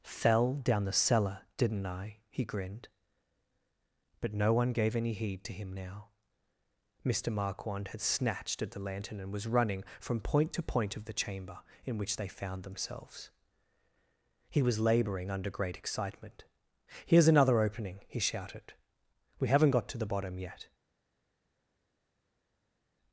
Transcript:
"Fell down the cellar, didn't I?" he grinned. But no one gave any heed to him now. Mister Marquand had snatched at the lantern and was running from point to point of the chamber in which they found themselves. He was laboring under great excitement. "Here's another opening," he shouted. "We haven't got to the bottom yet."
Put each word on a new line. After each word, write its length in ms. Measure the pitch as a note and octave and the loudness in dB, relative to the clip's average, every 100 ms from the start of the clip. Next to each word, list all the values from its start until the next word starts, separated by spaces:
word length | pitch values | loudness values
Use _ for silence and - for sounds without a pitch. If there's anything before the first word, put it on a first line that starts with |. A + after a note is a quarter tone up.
"Fell 520 | - - A#2+ A2+ B2 | -16 0 4 4 4
down 300 | C#3+ B2+ G#2+ | 2 2 2
the 80 | G2 | 2
cellar, 520 | - - A#2 G2+ F#2+ - - | 0 4 4 2 -4 -14 -2
didn't 280 | A#2 G#2 | 0 0
I?" 360 | G2 F2+ G2+ - _ | -4 -4 -8 -12 _
he 160 | - | -6
grinned. 440 | A2 G#2 F#2+ G#2+ - _ _ _ _ _ _ _ _ _ _ _ _ _ | -4 -4 -6 -8 -14 _ _ _ _ _ _ _ _ _ _ _ _ _
But 140 | A2+ | -4
no 180 | G#2 G#2 | 2 4
one 220 | A#2 B2 | 4 2
gave 220 | A#2+ A2 | 2 2
any 180 | A#2 A#2 | 2 -2
heed 320 | G#2 G#2+ F#2+ | -2 -4 -4
to 80 | - | -8
him 220 | F#2+ F#2+ | -8 -6
now. 340 | F#2+ F#2 G2+ - _ _ _ _ _ _ _ _ _ | -6 -8 -10 -14 _ _ _ _ _ _ _ _ _
Mister 260 | B2+ A2 - | -2 -2 -2
Marquand 580 | G#2 G2 F#2+ A2+ G2 G2 | -2 -2 -4 -6 -6 -6
had 120 | G#2 | -6
snatched 640 | - - B2 F#2+ - - | -4 0 -2 -2 -6 -6
at 100 | G#2+ | -6
the 80 | G2+ | -4
lantern 400 | G2 F#2+ G#2+ G#2 | -6 -6 -6 -8
and 120 | F#2+ | -6
was 140 | G2+ A2 | -6 0
running 380 | A#2+ A2+ F#2+ - - | 2 2 -2 -8 -16
from 220 | - A#2 | -4 -4
point 320 | - D3 D#3+ | 2 2 2
to 120 | - | -2
point 340 | - B2 G2+ A2 | -2 0 0 -4
of 80 | |
the 80 | G#2+ | -6
chamber 500 | G#2+ - F#2+ F#2 F2+ _ - | -6 -6 -6 -10 -14 _ -12
in 140 | - A2+ | -6 -4
which 200 | G2+ - | -4 -4
they 100 | G2 | -6
found 360 | - F#2+ F#2 | -6 -6 -6
themselves. 680 | F#2+ - - - - - - _ _ _ _ _ _ _ _ _ _ _ _ | -8 -8 -8 -10 -12 -18 -18 _ _ _ _ _ _ _ _ _ _ _ _
He 120 | D3+ | 2
was 180 | B2 A2 | 2 2
laboring 520 | A2 A#2 G#2+ F#2+ F#2 | 4 4 2 -2 -4
under 180 | G2 F#2+ | -4 -4
great 280 | - F#2 F2+ | -4 -4 -4
excitement. 680 | - - G2 - G2+ - - _ _ _ _ - | -8 -6 -6 -8 -18 -18 -20 _ _ _ _ -20
"Here's 220 | - E3+ D#3 | 6 8 10
another 320 | D#3 C3 A#2 | 8 8 6
opening," 420 | G#2+ A2 G2+ F#2+ - | 4 0 -8 -8 -8
he 120 | A#2+ | -4
shouted. 560 | - G#2 F2+ G#2+ - - _ _ _ _ _ _ | -2 -4 -8 -14 -18 -20 _ _ _ _ _ _
"We 80 | B2+ | 2
haven't 240 | C#3 D3+ | 6 6
got 180 | B2+ - | 4 0
to 80 | A#2 | -6
the 100 | G#2 | -2
bottom 300 | G2+ F#2+ F#2 | -2 -2 -6
yet." 320 | F2+ - - _ _ _ _ _ _ _ _ _ _ _ _ _ _ _ _ _ _ _ _ _ _ _ _ | -8 -12 -20 _ _ _ _ _ _ _ _ _ _ _ _ _ _ _ _ _ _ _ _ _ _ _ _